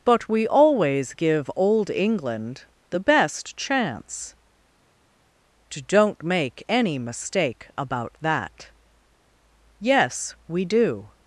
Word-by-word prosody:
But 240 -2 +4
we 220 0 +1
always 145 - +4
give 155 -4 0
Old 205 +2 +2
England 130 - -3 0.2
the 175 - -3
best 295 +11 +2
chance; 270 -3 -4 1.3
don't 190 +5 +2
make 165 -8 -2
any 215 - +1
mistake 120 - -4
about 125 -4 -6
that. 160 -1 -4 1.1
Yes, 260 +4 +1
we 180 +3 -3
do. 175 - 0
180 Hz, 95 wpm, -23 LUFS, 135-220 Hz, 1.3 s, But